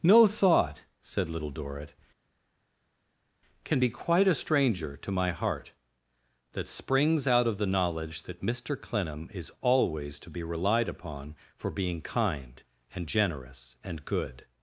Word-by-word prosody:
'No 220 Hz, +7 st, +10 dB
thought,' 185 Hz, -, +3 dB, 0.2 s
said 90 Hz, -4 st, -2 dB
Little 80 Hz, -2 st, -4 dB
Dorrit, 70 Hz, 0 st, -7 dB, 1.7 s
'can -, -, +1 dB
be 125 Hz, -2 st, +3 dB
quite 170 Hz, -, +3 dB
a 190 Hz, -, +7 dB
stranger 115 Hz, -, +1 dB
to 100 Hz, -, -7 dB
my 90 Hz, -1 st, +1 dB
heart, -, -, -3 dB, 0.8 s
that -, -, -4 dB
springs 140 Hz, +2 st, +2 dB
out 120 Hz, -1 st, +5 dB
of 105 Hz, -3 st, 0 dB
the 105 Hz, -2 st, 0 dB
knowledge 80 Hz, -4 st, -1 dB
that 90 Hz, -1 st, -10 dB
Mister 120 Hz, +4 st, -2 dB
Clennam 85 Hz, -, -4 dB
is 90 Hz, -6 st, -6 dB
always 80 Hz, -, +2 dB
to -, -, -12 dB
be 85 Hz, -, -5 dB
relied 95 Hz, +8 st, +1 dB
upon 75 Hz, -2 st, -8 dB, 0.2 s
for -, -, -4 dB
being 90 Hz, -4 st, -2 dB
kind 75 Hz, -, -2 dB, 0.3 s
and 90 Hz, -3 st, -4 dB
generous 65 Hz, -, -1 dB
and 80 Hz, -4 st, -7 dB
good. 65 Hz, +1 st, -3 dB
90 Hz, 145 wpm, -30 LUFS, 75-120 Hz, 1.7 s, No